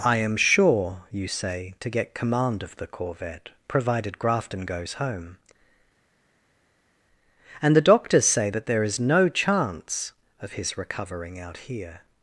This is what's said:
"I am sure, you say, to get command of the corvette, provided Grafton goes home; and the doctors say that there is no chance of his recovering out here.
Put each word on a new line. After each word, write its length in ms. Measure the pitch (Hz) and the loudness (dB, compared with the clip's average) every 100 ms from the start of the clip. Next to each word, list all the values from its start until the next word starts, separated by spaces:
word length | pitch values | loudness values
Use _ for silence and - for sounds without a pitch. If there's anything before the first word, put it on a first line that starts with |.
"I 120 | 123 | 0
am 200 | 117 110 | 0 0
sure, 680 | 107 - - 190 113 87 92 - | 0 2 6 6 4 0 -8 -10
you 160 | 101 95 | -8 -6
say, 480 | - 98 90 92 95 | -6 -6 -6 -10 -10
to 80 | 123 | -4
get 240 | 113 113 | -4 -4
command 500 | - 120 120 127 104 | -4 -2 0 0 -4
of 140 | - - | -8 -12
the 100 | 82 | -14
corvette, 640 | - 90 85 87 80 - _ - | -8 -8 -8 -10 -12 -18 _ -4
provided 500 | 139 120 117 107 - | -2 0 -2 -4 -2
Grafton 460 | 117 117 - 95 | 0 0 -2 -8
goes 300 | 92 87 87 | -6 -6 -8
home; 460 | - 139 95 85 90 _ _ _ _ _ _ _ _ _ _ _ _ _ _ _ _ _ _ _ _ - - | -6 -6 -6 -10 -18 _ _ _ _ _ _ _ _ _ _ _ _ _ _ _ _ _ _ _ _ -20 0
and 120 | 151 | 6
the 140 | 156 156 | 6 8
doctors 380 | 226 - 160 - | 6 8 4 4
say 240 | - 104 | 2 0
that 180 | 107 - | -2 0
there 160 | 113 | 0
is 160 | 107 101 | 0 0
no 300 | 120 170 185 | 2 4 4
chance 840 | - - 202 120 82 - - - _ _ _ | 2 0 2 0 -4 -10 -10 -10 _ _ _
of 140 | 101 | -12
his 220 | - 92 - | -8 -8 -8
recovering 600 | 92 - 95 90 85 90 | -8 -8 -8 -8 -10 -10
out 320 | 87 87 - | -12 -14 -10
here. 300 | 120 85 82 _ _ | -10 -10 -16 _ _